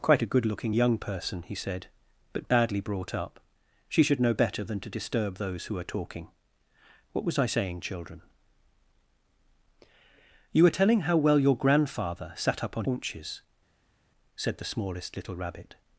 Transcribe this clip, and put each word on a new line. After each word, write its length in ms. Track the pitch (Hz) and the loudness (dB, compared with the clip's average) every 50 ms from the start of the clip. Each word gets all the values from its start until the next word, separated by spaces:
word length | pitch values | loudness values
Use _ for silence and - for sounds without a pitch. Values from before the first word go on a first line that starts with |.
"Quite 220 | - - 151 131 127 | 6 4 4 4 4
a 80 | 101 | 2
good 140 | - 127 110 | 2 2 2
looking 280 | 110 104 - - 113 | 2 -4 -2 -4 -2
young 260 | 107 113 123 123 117 | 2 2 4 2 2
person," 460 | 107 - - 98 90 - - 92 87 82 | 0 -2 -6 -6 -6 -6 -8 -8 -8 -8
he 120 | - 104 | -8 -10
said, 320 | - - 101 92 92 - - _ _ _ _ _ _ _ _ | -8 -6 -6 -6 -6 -8 -14 _ _ _ _ _ _ _ _
"but 160 | _ - - | _ -8 -2
badly 320 | _ 123 120 117 110 104 101 | _ 2 2 4 2 0 -4
brought 340 | 95 107 101 95 92 - - | -2 -2 -4 -4 -4 -4 -4
up. 240 | 98 87 85 _ - _ _ _ _ _ _ _ _ _ _ | -6 -6 -6 _ -20 _ _ _ _ _ _ _ _ _ _
She 120 | - - | 2 2
should 180 | 147 - 143 123 | 4 4 4 2
know 140 | 123 120 113 | 4 2 4
better 300 | - 120 107 - - 101 | 2 2 0 0 -6 -6
than 160 | 95 110 101 | -4 -4 -6
to 160 | - 104 101 | -6 -6 -8
disturb 400 | 107 - - - 117 107 101 92 | -8 -6 -2 -2 -2 -2 -2 -4
those 300 | - 104 95 92 85 - | -4 -4 -4 -4 -6 -6
who 120 | - 107 | -4 -4
are 60 | 90 87 | -4 -4
talking. 460 | - - 104 87 - - 85 82 - _ _ _ _ _ _ _ _ _ _ _ - - _ _ _ | -4 -4 -6 -6 -6 -8 -12 -12 -12 _ _ _ _ _ _ _ _ _ _ _ -20 -20 _ _ _
What 140 | _ - 226 | _ -4 -2
was 120 | 185 139 | -2 0
I 80 | - 127 | 0 0
saying, 360 | 113 - 123 101 92 87 87 | 0 0 -2 -2 -2 -4 -6
children?" 400 | - - 98 90 85 - 82 80 - _ _ _ _ _ _ _ _ _ _ _ _ _ _ _ _ _ _ _ _ _ _ _ _ _ _ _ _ _ _ _ - _ _ _ _ _ _ _ _ _ _ _ _ _ - | -8 -8 -8 -8 -8 -10 -12 -16 -18 _ _ _ _ _ _ _ _ _ _ _ _ _ _ _ _ _ _ _ _ _ _ _ _ _ _ _ _ _ _ _ -20 _ _ _ _ _ _ _ _ _ _ _ _ _ 6
"You 100 | 160 170 | 6 6
were 60 | 175 | 6
telling 320 | - - 196 208 233 208 | 6 6 4 4 4 4
how 160 | 147 156 175 | 2 2 2
well 200 | 165 143 151 147 | 4 6 6 6
your 200 | 147 135 139 131 | 6 6 4 4
grandfather 760 | - - 135 143 151 151 139 - - 98 87 87 - 85 85 - | 4 4 4 4 4 4 2 -2 -4 -4 -4 -4 -6 -10 -12 -10
sat 260 | - - 143 - - - | -2 -2 -2 -2 -2 -6
up 140 | 104 - | -6 -4
on 80 | 113 101 | -4 -2
haunches," 580 | 139 127 - - - - 80 - - - - _ _ _ _ _ _ _ _ _ _ _ _ _ _ _ _ _ _ _ | -2 -2 -4 -6 -10 -10 -10 -12 -12 -14 -14 _ _ _ _ _ _ _ _ _ _ _ _ _ _ _ _ _ _ _
said 220 | - - 117 - | -4 -4 -4 -4
the 80 | - 87 | -4 -8
smallest 500 | - - 117 101 95 87 90 - - - | -6 -4 -4 -4 -4 -4 -6 -8 -10 -10
little 200 | 95 - - 92 | -10 -8 -8 -8
Rabbit. 400 | 85 90 87 87 90 - _ - _ _ _ _ | -6 -6 -6 -8 -10 -16 _ -20 _ _ _ _